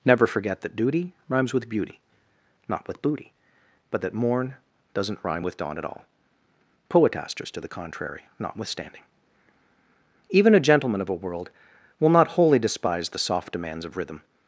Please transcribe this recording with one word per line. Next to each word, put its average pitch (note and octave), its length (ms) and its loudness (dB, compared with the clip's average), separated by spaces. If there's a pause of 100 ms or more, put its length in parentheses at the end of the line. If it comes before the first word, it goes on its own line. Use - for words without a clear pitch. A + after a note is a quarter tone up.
Never A#2+ 240 6
forget G2+ 340 -4
that - 140 -10
duty D3+ 360 -2 (180)
rhymes C3 240 0
with B2 160 -2
beauty, G#2+ 320 -6 (680)
not - 200 -6
with - 140 -10
booty, - 320 -4 (580)
but G#2 100 -2
that F#2+ 120 -6
morn B2 420 -2 (380)
doesn't G2+ 300 -4
rhyme E2+ 220 -4
with F2 140 -6
dawn D2+ 220 -6
at D2+ 60 -8
all - 200 -12 (840)
poetasters - 640 0
to - 100 -10
the - 80 -12
contrary D#2+ 540 -10 (160)
notwithstanding. - 640 -10 (1300)
Even G#3 240 6
a F3+ 60 8
gentleman C#3 400 4
of F#2 80 -4
a F#2+ 60 -2
world F2 360 -8 (500)
will D#3 80 4
not E3 200 6
wholly D#3 300 6
despise F2 520 -2
the - 80 -10
soft - 340 -4
demands E2 320 -8
of D#2+ 120 -10
rhythm. D#2 260 -8 (240)